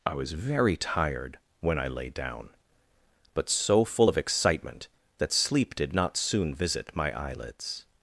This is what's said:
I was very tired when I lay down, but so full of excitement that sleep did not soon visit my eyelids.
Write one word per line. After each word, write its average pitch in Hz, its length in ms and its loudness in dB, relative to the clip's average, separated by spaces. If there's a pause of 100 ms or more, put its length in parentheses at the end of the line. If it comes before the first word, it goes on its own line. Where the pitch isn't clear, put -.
I 78 100 0
was 67 160 -4
very 117 440 0
tired 67 640 -4 (220)
when 82 180 0
I 67 100 -2
lay 64 220 -6
down, 62 400 -8 (840)
but - 160 -2
so 107 360 4
full 113 240 6
of 95 100 4
excitement - 720 0 (320)
that - 140 0
sleep - 420 2
did 71 180 -2
not 90 240 0
soon 85 380 0
visit - 400 -2
my 73 160 0
eyelids. 58 760 -8 (180)